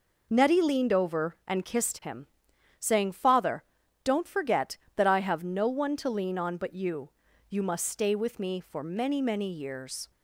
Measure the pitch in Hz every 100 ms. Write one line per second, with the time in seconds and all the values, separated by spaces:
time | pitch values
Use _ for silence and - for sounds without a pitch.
0 | _ _ _ 226 285 349 320 262 254 190
1 | 180 160 160 - - 190 - 233 - -
2 | 151 117 143 _ _ _ _ _ - 220
3 | 196 180 262 254 180 117 _ _ _ _
4 | - 285 349 392 285 170 135 - _ -
5 | 190 190 196 160 180 185 226 262 285 285
6 | 269 208 185 185 175 175 185 180 185 156
7 | 127 _ _ _ _ 202 190 170 - -
8 | 208 208 233 - 185 185 - 151 156 190
9 | 262 285 254 208 196 165 139 131 131 -
10 | - _